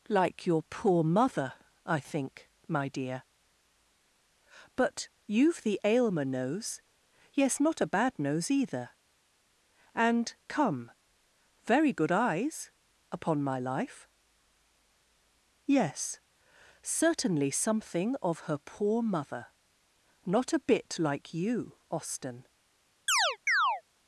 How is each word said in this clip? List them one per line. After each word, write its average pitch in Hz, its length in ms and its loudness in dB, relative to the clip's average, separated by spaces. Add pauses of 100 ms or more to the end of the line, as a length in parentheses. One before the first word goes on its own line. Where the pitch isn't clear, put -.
Like 190 380 2
your 160 160 2
poor 175 400 2
mother, 165 500 2 (320)
I 165 140 0
think, - 500 -8 (180)
my 143 200 -2
dear; 131 360 -6 (1500)
but - 340 0 (180)
you've 269 340 4
the 208 220 0
Aylmer 208 420 2
nose 131 560 -4 (540)
yes 277 240 0
not 311 220 2
a 185 60 2
bad 226 300 0
nose 151 320 -2
either, 147 400 -2 (1040)
and, 233 420 2 (120)
come! 143 440 0 (680)
very 269 320 4
good 156 180 0
eyes, 214 600 0 (400)
upon 156 320 -2
my 135 160 -2
life 131 480 -6 (1600)
yes, 247 520 0 (600)
certainly 185 720 0
something 220 720 -2
of 170 260 -4
her 151 80 -2
poor 214 460 -2
mother 147 500 -4 (720)
not 208 260 0
a 320 80 0
bit - 380 0
like 151 340 -2
you, 185 440 -4 (160)
Austin.' - 560 -8 (1600)